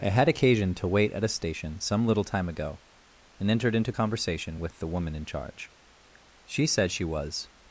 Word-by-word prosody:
I - - +2
had 115 +10 +5
occasion 120 - +5
to 90 0 -3
wait 105 +3 +3
at 100 - -5
a - - +4
station 80 -6 -4
some 110 +3 +1
little 110 -2 +3
time 95 -3 -2
ago, 80 - -7 0.6
and 100 +2 +1
entered 115 0 +3
into 110 -1 +2
conversation 100 -8 -2
with 85 0 -7
the - - -6
woman 85 -2 -4
in 75 0 -8
charge. - - -9 0.7
She 150 - +1
said 95 - +4
she 90 -1 -2
was 75 -1 -4
100 Hz, 195 wpm, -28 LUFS, 85-110 Hz, 0.7 s, had